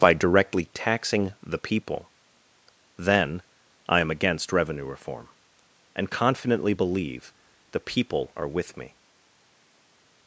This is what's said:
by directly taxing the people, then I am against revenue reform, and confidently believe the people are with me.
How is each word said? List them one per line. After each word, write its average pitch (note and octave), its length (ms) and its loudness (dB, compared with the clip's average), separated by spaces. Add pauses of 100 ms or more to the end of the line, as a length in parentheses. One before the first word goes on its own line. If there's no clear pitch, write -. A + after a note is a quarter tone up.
by F2 140 8
directly F#2 580 2
taxing G#2+ 580 -2 (140)
the E2+ 140 -6
people, - 500 -4 (880)
then F2+ 460 2 (440)
I F2 140 4
am D#2+ 80 0
against D#2+ 420 -2
revenue D#2 360 0
reform, C2 400 -12 (680)
and G2 160 -4
confidently A#2+ 640 0
believe F2+ 600 -2 (380)
the - 80 -6
people - 560 -4
are D2+ 120 -6
with E2 280 -6
me. B1 200 -18 (1300)